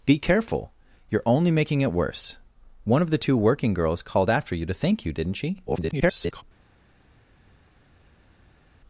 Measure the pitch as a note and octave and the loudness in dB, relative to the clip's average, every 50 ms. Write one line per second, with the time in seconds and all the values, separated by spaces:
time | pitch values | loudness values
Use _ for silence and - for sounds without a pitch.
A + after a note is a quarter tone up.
0 | _ - C#3+ D3 - - F3+ G#3+ A3+ - F#2+ B1+ - - _ _ _ _ - _ | _ 2 2 2 4 2 2 0 0 -2 -6 -6 -6 -8 _ _ _ _ -20 _
1 | _ - A2 G#2 - A2+ A#2+ D3+ E3+ F3 D#3+ D#3 D3+ - D3+ C#3 C3+ C3 E2 F2 | _ -4 -4 0 2 2 2 4 4 2 2 2 2 0 0 0 0 0 0 0
2 | D#2 - - - - - - - - - _ _ - - - - - G2+ A#2 D3+ | -2 -2 -2 -6 -8 -8 -8 -14 -20 -20 _ _ -20 -20 -20 -8 0 2 2 2
3 | F3+ D#3+ D#3 C#3+ - - C3+ A#2 G#2 A2 C#3+ - - A2+ F#2+ F2 E2 D#2+ E2+ E2+ | 4 2 0 0 2 2 2 4 4 2 2 2 0 -2 0 0 0 0 -2 -2
4 | - - - G#2 F#2+ F#2 A2 C#3+ - - F#2 E2+ E2 E2+ F#2 - - E3+ G#3+ - | -6 -2 0 2 2 2 2 0 -2 -4 -6 -6 -4 -6 -4 -2 0 0 0 0
5 | - E2 C#2+ E2 D#2+ F2 F#2+ - - D#3 G3 - - - - - D#3+ D#3+ E3 C#3 | -2 -6 -4 -4 -4 -4 -4 -4 -6 -6 -6 -8 -6 -6 -4 -4 -4 -4 -2 0
6 | D3+ F3 - - - C#3 - - - - - _ _ _ _ _ _ _ _ _ | 0 0 0 -2 -6 -8 -8 -10 -20 -20 -20 _ _ _ _ _ _ _ _ _
7 | _ _ _ _ _ _ _ _ _ _ - _ _ _ _ _ _ _ _ _ | _ _ _ _ _ _ _ _ _ _ -20 _ _ _ _ _ _ _ _ _
8 | _ _ _ _ _ _ _ _ - _ _ _ _ _ _ _ - | _ _ _ _ _ _ _ _ -20 _ _ _ _ _ _ _ -20